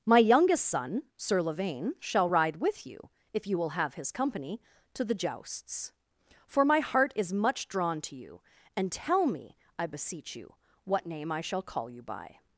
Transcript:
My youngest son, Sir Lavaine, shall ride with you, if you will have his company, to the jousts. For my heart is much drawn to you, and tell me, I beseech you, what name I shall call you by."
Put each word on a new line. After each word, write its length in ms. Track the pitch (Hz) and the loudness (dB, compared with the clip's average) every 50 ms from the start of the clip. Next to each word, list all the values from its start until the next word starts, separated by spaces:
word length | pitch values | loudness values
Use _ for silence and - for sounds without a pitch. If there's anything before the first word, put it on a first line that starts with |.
| _ | _
My 140 | 214 226 240 | 8 8 8
youngest 460 | 233 214 233 285 349 370 359 - - | 10 10 8 8 8 6 4 2 0
son, 380 | - - 143 123 127 175 262 - _ _ | -2 -2 -4 -4 -2 -6 -6 -6 _ _
Sir 260 | - - - 208 185 | -12 -2 0 0 2
Lavaine, 520 | 165 160 151 160 196 190 143 120 151 240 349 _ | 0 0 -2 -2 -4 -4 -4 -4 -4 -6 -6 _
shall 300 | - - - 214 180 | -10 0 2 2 2
ride 300 | 170 175 165 160 160 151 | 4 4 4 4 2 0
with 300 | 165 240 392 415 - - | 0 -2 -2 -2 -2 -14
you, 220 | 127 107 - - - _ _ _ _ - | -16 -16 -16 -18 -20 _ _ _ _ -8
if 120 | 214 - | -6 -2
you 120 | 196 196 | -2 -2
will 140 | 170 170 156 | 0 0 -2
have 240 | 147 175 160 143 - | 0 -2 -2 -2 -2
his 160 | 170 139 - | -8 -10 -8
company, 500 | - - 262 277 - 175 135 143 202 240 _ _ _ _ _ _ _ | -4 -2 -2 -2 -2 -6 -8 -8 -8 -10 _ _ _ _ _ _ _
to 100 | - 240 | -6 -2
the 100 | 208 233 | -2 -2
jousts. 760 | 180 185 151 120 - - - - - _ - - - - - _ _ _ _ _ _ _ _ - _ _ | -2 -2 -4 -4 -6 -12 -14 -14 -14 _ -12 -12 -12 -12 -14 _ _ _ _ _ _ _ _ -20 _ _
For 160 | _ - 277 277 | _ 2 2 4
my 140 | 285 302 311 | 6 4 4
heart 340 | 262 - - 254 269 285 - | 2 2 2 2 2 2 2
is 180 | - 196 165 190 | -4 -2 -2 -2
much 340 | 202 208 240 269 - - | 0 0 0 0 -2 -10
drawn 340 | _ - 190 175 170 165 156 - | _ -2 0 0 0 -2 -2 -6
to 120 | - 151 | -10 -12
you, 260 | 131 113 71 80 - _ _ _ _ _ _ _ | -14 -14 -14 -16 -20 _ _ _ _ _ _ _
and 160 | 208 190 185 | -2 -2 -2
tell 360 | - - - - 349 392 370 | -4 -6 -2 0 2 4 4
me, 300 | 277 180 131 - - - _ _ _ _ | 2 0 -2 -8 -16 -20 _ _ _ _
I 100 | - 170 | -6 -6
beseech 480 | 165 143 151 - - 190 156 - - - | -6 -6 -10 -10 -10 -10 -10 -12 -12 -12
you, 200 | 120 95 - - _ _ _ _ _ _ | -12 -14 -16 -20 _ _ _ _ _ _
what 200 | 185 190 185 - | -2 -2 -2 -2
name 260 | 170 165 151 147 165 | -6 -8 -8 -4 -4
I 100 | 160 156 | -4 -4
shall 200 | 170 - 202 185 | -4 -4 -6 -6
call 280 | 185 - - 135 117 123 | -6 -4 -6 -6 -6 -6
you 120 | 120 120 | -12 -14
by." 380 | 120 113 104 95 85 76 - _ _ _ _ | -10 -10 -10 -10 -10 -14 -18 _ _ _ _